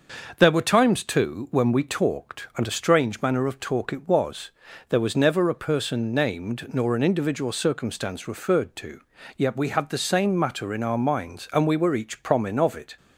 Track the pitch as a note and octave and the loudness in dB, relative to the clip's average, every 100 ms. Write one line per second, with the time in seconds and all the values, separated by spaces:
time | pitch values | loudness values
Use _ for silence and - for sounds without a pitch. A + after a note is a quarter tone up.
0 | - - - - E3+ D#3+ - G#3+ B3+ F#3+ | -18 -16 -16 6 6 6 4 4 6 2
1 | - D3+ E2+ E2 C3 C#3+ A#2+ B2 D3 - | 0 0 0 -4 -2 2 2 2 0 0
2 | D#3+ C#2+ - - - - A2+ - - E3 | 0 0 -10 -18 -10 -6 -4 -4 4 4
3 | B2 G2+ C3 B2+ C3+ C3 - B2+ - C3+ | 4 -2 -2 0 -2 -4 -4 -4 -2 -8
4 | D#3 E3+ E2 D#2 - _ - - _ B2+ | 0 0 0 -8 -18 _ -20 -20 _ 0
5 | A2+ C3+ D3 E3 F3 - - D3 - A#2+ | 2 4 4 4 0 0 -2 -2 -2 -2
6 | A2+ B2 C#3+ E2+ F#2+ A#2+ C3+ C3 A#2+ A#2 | 0 0 0 -2 -6 -8 -6 -2 0 2
7 | D#3 F3 D3 C#3+ B2+ - E3 C#3 A2+ - | 2 2 -2 -2 -4 -2 -2 -2 -6 -6
8 | G2+ F#2 - A2 - F3+ G2+ - D#2+ - | -6 -6 -10 -8 0 0 0 -10 -14 -16
9 | _ - - - C3+ B2+ C#3+ - D3 C#3+ | _ -20 -20 -2 -2 0 -2 -2 -2 -6
10 | - F#3 G3+ F3+ C#3+ - G2+ A2 A#2 A#2 | 0 0 2 0 0 -4 -6 -4 -2 0
11 | C3 C#3+ E2 - - D3+ D#3 D#3 F3 B2+ | 0 -2 -6 -14 -2 0 2 2 0 -2
12 | A2 - - C3 G#2 A2+ D#3+ E2+ - - | -6 -12 0 0 2 0 0 -2 -16 -20
13 | _ | _